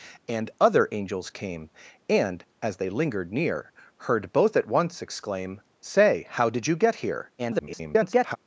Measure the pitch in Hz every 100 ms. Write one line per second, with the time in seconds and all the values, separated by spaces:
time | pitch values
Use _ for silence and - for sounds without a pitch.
0 | - - - 113 113 _ 226 165 110 107
1 | 95 95 - - 101 82 78 _ - _
2 | - 208 104 90 - _ 113 92 95 104
3 | 160 104 87 113 156 78 - _ - _
4 | - 113 98 139 214 143 104 127 170 -
5 | 110 - 104 95 92 101 _ _ - -
6 | 208 92 - - 117 117 117 165 226 220
7 | 104 73 - - 120 214 73 - 78 220
8 | 196 240 240 -